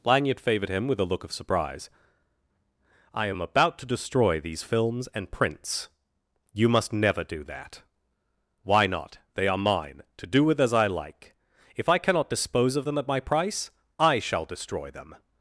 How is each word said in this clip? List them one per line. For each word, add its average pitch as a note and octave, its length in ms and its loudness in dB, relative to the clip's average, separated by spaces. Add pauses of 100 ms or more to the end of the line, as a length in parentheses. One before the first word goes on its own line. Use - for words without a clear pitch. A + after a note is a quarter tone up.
Lanyard C3+ 360 2
favoured G2+ 300 0
him F#2+ 180 -2
with C3 120 -2
a F#2+ 60 2
look F2+ 180 -4
of - 80 -14
surprise. D#2 580 -4 (1200)
"I A2 140 -2
am F#2+ 140 -4
about D3+ 380 2
to - 60 -14
destroy A#2 540 2
these D#2+ 240 -8
films A#2 500 -2
and G2 180 -8
prints." - 580 -4 (640)
"You A2 160 2
must A#2 220 2
never G#2 320 0
do D#2+ 200 -10
that!" C#2+ 400 -16 (800)
"Why G2+ 240 6
not? E2+ 320 -6 (160)
They G2 120 0
are F#2+ 100 2
mine, F2 460 0 (140)
to - 100 -14
do C3 160 4
with D#3 160 2
as B2 140 2
I A2 140 4
like. D#2 480 -8 (400)
If - 140 -2
I F3 80 4
cannot F3 340 0
dispose B2 480 0
of C#3 100 -4
them D3 120 -4
at C3+ 100 -4
my C3+ 140 -2
price, E3+ 500 -4 (280)
I D3 200 4
shall E2 260 -4
destroy D#2 460 -10
them!" - 240 -20 (260)